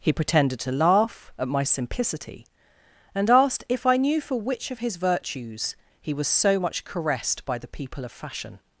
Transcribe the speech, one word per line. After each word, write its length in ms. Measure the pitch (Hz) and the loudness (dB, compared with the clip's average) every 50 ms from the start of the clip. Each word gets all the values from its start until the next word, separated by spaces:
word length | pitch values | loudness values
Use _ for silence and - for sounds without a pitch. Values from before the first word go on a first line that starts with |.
He 100 | - 196 | 2 0
pretended 480 | 143 - 156 - - 160 139 135 127 117 | 0 2 0 4 4 4 4 4 0 -2
to 100 | - 135 | -4 -4
laugh 600 | 127 139 156 175 185 208 220 233 - - - - - | 0 2 4 6 6 6 4 2 -4 -14 -20 -20 -6
at 100 | - 131 | -6 -4
my 160 | 127 143 139 139 | -2 0 0 0
simplicity, 840 | 143 - - 123 - - - 240 - - 147 - - 101 - - _ _ _ _ _ _ _ _ _ _ _ _ _ _ | 0 -2 -4 -2 -4 -2 -2 -2 -2 -4 -6 -10 -12 -14 -14 -18 _ _ _ _ _ _ _ _ _ _ _ _ _ _
and 160 | 196 202 208 | 0 4 6
asked, 340 | 240 254 269 269 - - - - | 6 6 6 4 0 -6 -2 -4
if 160 | 247 254 - | -4 0 2
I 120 | 254 254 | 2 4
knew 220 | 262 262 285 302 320 | 4 2 2 0 0
for 220 | - - 269 233 | -2 -2 -4 -2
which 300 | 202 240 269 - - - | -2 -2 -4 -4 -4 -10
of 80 | 254 233 | -8 -4
his 160 | 233 240 185 | -4 -4 -4
virtues 800 | 165 180 185 180 - - - - 135 120 113 110 107 - - - _ _ _ _ _ | 0 0 2 2 0 -2 -6 -8 -8 -8 -8 -6 -6 -6 -6 -6 _ _ _ _ _
he 120 | _ 151 147 | _ -4 -2
was 140 | 143 147 | -2 -2
so 320 | - - - - 202 196 196 | 0 0 2 4 4 4 4
much 240 | 180 165 - - - | 0 -2 -2 -4 -8
caressed 640 | - - 185 156 156 135 120 - - - - - | -6 -6 -2 -2 0 -2 -2 -2 -4 -6 -4 -4
by 140 | - 127 120 | -4 -4 -4
the 80 | - | -6
people 360 | - - - 143 123 - 147 127 | -10 -8 -8 -8 -8 -6 -8 -8
of 80 | 120 | -8
fashion. 480 | - - - 139 - - - 110 101 90 _ _ _ _ | -10 -10 -12 -10 -10 -10 -10 -12 -14 -16 _ _ _ _